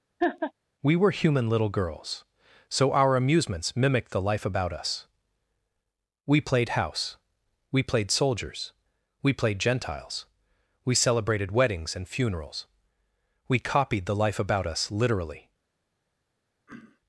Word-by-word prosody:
We 150 +2 +4
were 195 +4 +5
human 140 -11 +2
little 110 -2 +2
girls, 100 -4 -5 0.4
so 130 - +3
our 135 -2 +5
amusements 130 - +1
mimicked 125 -2 +2
the 95 - -1
life 105 +2 -1
about 95 -4 -2
us. - - -4 1.2
We 145 +1 +5
played 125 -5 +1
house, - - -2 0.6
we 135 - +4
played 105 -6 0
soldiers, 135 -8 0 0.5
we 140 - +3
played 115 -5 -1
Gentiles, 120 +4 -2 0.6
we 125 -2 +1
celebrated 115 -5 +3
weddings 100 -9 +1
and 90 - -9
funerals. 85 - -4 0.8
We 130 - +4
copied 120 -6 0
the 105 - -1
life 105 +1 0
about 100 -5 0
us 80 +6 -2
literally. 105 -7 -2
115 Hz, 120 wpm, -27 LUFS, 100-130 Hz, 1.2 s, were